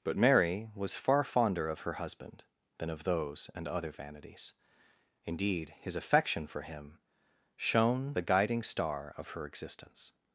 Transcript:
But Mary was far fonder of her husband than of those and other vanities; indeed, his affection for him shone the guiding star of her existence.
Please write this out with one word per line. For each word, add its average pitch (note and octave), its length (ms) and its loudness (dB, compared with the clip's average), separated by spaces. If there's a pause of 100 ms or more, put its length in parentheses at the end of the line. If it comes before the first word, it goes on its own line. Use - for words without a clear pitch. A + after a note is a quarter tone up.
But D#2 140 0
Mary G#2+ 580 4
was G2 200 -2
far C#3+ 280 4
fonder F#2+ 460 2
of D#2 120 -4
her E2+ 160 -4
husband - 500 -10 (320)
than E2 120 -4
of D#2 140 -6
those D#2 520 -2
and E2 120 -6
other D#2+ 240 -2
vanities; D2 640 -12 (720)
indeed, E2+ 540 -2
his E2+ 160 -6
affection F2 520 2
for - 140 -6
him D2+ 380 -12 (580)
shone B2+ 580 2
the F#2 100 0
guiding G#2+ 400 4
star D2 540 -2
of D#2 140 -10
her D#2 160 -6
existence. - 680 -10 (220)